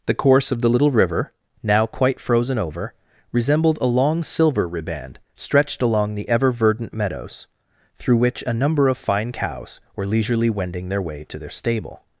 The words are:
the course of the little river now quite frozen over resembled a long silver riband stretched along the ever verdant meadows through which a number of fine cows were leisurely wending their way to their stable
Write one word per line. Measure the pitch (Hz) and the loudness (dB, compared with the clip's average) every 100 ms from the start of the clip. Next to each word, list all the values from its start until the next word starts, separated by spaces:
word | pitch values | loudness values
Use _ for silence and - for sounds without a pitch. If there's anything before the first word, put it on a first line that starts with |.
the | - | -2
course | - 135 131 - | 0 4 4 2
of | 120 | 0
the | 117 | 2
little | 120 147 | 4 4
river | 123 90 85 135 _ _ _ | 4 2 0 -4 _ _ _
now | 107 104 | 0 2
quite | 110 - 131 131 | 0 0 -2 0
frozen | - 120 120 123 | 0 0 2 -2
over | 85 82 104 _ _ _ _ | -2 -6 -10 _ _ _ _
resembled | 120 120 151 160 156 | 0 2 4 2 2
a | |
long | 127 120 139 160 | 0 2 2 0
silver | 160 - 160 120 87 | -2 2 2 2 -2
riband | 85 80 78 65 - _ | -4 -6 -8 -10 -16 _
stretched | - - 143 147 - | -10 0 2 0 -2
along | 120 107 104 | 0 2 0
the | 104 - | -4 0
ever | 117 131 | 2 2
verdant | 120 110 110 117 | 4 2 2 -6
meadows | 110 101 67 60 - - _ _ _ _ _ | -4 -4 -4 -10 -14 -16 _ _ _ _ _
through | - 117 | 2 4
which | 123 - | 4 0
a | - | -4
number | 113 143 156 135 | 0 0 2 2
of | 131 | 0
fine | - 101 117 | 0 -2 -2
cows | - 87 64 - - _ | -6 -6 -6 -12 -16 _
were | - 98 | -6 0
leisurely | 110 107 117 117 | 0 2 2 0
wending | 104 92 90 90 | 0 -4 -6 -4
their | 98 | -2
way | 87 76 | -2 -8
to | 76 78 | -10 -10
their | 76 | -8
stable | - 117 117 80 - _ _ | -4 -2 -2 -6 -16 _ _